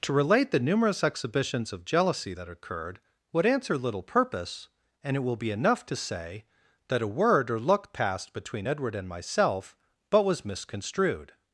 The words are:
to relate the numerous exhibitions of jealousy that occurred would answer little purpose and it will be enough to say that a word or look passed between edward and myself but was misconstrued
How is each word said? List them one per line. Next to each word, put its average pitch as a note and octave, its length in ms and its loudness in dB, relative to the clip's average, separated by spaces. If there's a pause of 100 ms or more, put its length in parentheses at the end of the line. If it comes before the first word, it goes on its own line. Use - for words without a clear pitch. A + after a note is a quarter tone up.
to - 120 -4
relate D#3+ 380 4
the D3 80 4
numerous G3 440 2
exhibitions B2+ 680 -2
of F2 140 -10
jealousy E3 480 2
that F2 160 -10
occurred F2 540 -10 (320)
would E3 120 2
answer A#3 320 2
little A2+ 260 -2
purpose - 680 -2 (340)
and C#3 140 -2
it C#3 40 0
will B2 160 0
be A2 160 -2
enough C#3+ 360 2
to C#3 80 -4
say F2+ 500 -8 (440)
that B2 120 2
a A2 60 0
word C#3 420 2
or A#2 100 0
look F#3 340 0
passed F#2+ 400 -2
between G#2 360 -6
edward C3+ 280 -4
and F#2+ 120 -6
myself F#2+ 720 -2 (340)
but G#3 120 6
was F#3+ 220 0
misconstrued G2+ 880 -4 (220)